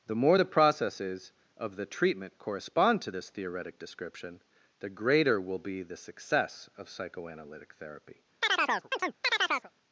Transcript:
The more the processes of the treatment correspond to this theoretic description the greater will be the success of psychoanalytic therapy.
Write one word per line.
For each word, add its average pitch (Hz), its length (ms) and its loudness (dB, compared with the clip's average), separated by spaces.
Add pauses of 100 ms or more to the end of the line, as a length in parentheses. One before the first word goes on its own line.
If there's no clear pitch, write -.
The 110 80 -2
more 147 240 6
the 185 80 6
processes 110 880 2 (240)
of 104 180 -6
the 98 100 -4
treatment 95 520 0
correspond 165 640 2
to 110 100 -8
this 92 220 -8
theoretic 90 480 -6
description 87 640 -12 (360)
the 104 120 -8
greater 117 500 4
will 92 160 -4
be 95 240 -6
the 87 160 -10
success - 800 -2
of 101 100 -12
psychoanalytic 80 880 -12
therapy. - 480 -16 (1700)